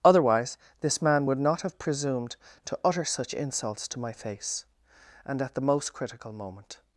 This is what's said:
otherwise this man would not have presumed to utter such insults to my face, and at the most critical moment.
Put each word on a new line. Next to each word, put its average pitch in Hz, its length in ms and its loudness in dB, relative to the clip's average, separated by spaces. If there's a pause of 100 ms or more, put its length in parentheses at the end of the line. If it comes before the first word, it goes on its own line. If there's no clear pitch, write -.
otherwise 127 540 6 (240)
this - 200 0
man 147 260 4
would 135 140 0
not 151 220 0
have - 160 -6
presumed 139 580 -4 (300)
to - 180 -6
utter 175 200 2
such - 300 -4
insults 127 560 -6
to 123 100 -10
my 117 120 -6
face, - 540 -8 (600)
and 135 160 -4
at 131 120 -4
the 131 80 -2
most 139 320 2
critical 117 400 -8
moment. 101 460 -12 (180)